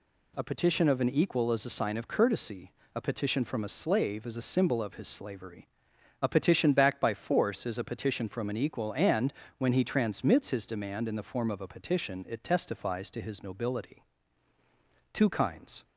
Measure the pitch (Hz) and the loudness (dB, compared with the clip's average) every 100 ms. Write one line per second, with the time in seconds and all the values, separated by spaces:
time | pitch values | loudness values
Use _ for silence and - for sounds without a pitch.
0 | _ _ _ - 123 135 175 - 160 131 | _ _ _ -8 -6 0 0 4 2 4
1 | 123 120 190 127 117 113 120 - 104 107 | 2 2 2 2 2 0 -2 -2 -2 -2
2 | 120 - 247 233 - 95 90 _ _ 117 | -4 2 4 2 -4 -8 -14 _ _ -4
3 | - 127 139 139 120 117 104 - 156 202 | -4 -2 -2 0 -2 -2 -2 -4 0 2
4 | 120 104 113 113 - - 180 117 104 - | 2 -2 -6 -6 -2 2 4 2 -2 -6
5 | 104 - 101 98 95 87 - _ _ _ | -8 -8 -8 -10 -12 -16 -20 _ _ _
6 | _ _ 135 156 - 165 156 139 139 - | _ _ 2 4 4 6 6 6 6 4
7 | 120 104 - 269 104 98 123 113 113 120 | 0 0 0 2 2 0 -4 -4 -6 -2
8 | 143 - 110 - 104 104 147 - 107 113 | -2 -2 -4 -4 -4 -2 -4 -2 -4 2
9 | 190 113 131 - - _ 131 127 120 143 | 2 4 0 -4 -20 _ 2 2 2 0
10 | 113 101 139 269 - 120 - 110 101 101 | 0 0 4 4 2 -4 -4 -6 -4 -4
11 | 113 107 - 127 113 98 92 - - 180 | -4 -4 -6 -4 -2 -4 -8 -12 -4 -4
12 | - 92 - 113 - 175 - - 98 92 | -2 -8 -8 -10 -2 -2 -2 -6 -4 -4
13 | 95 113 101 101 98 92 120 127 - - | -6 -8 -8 -10 -10 -6 -4 -4 -8 -20
14 | _ _ _ _ _ _ _ _ _ _ | _ _ _ _ _ _ _ _ _ _
15 | _ - 214 - 101 82 - - _ | _ 2 2 2 -2 -2 -14 -14 _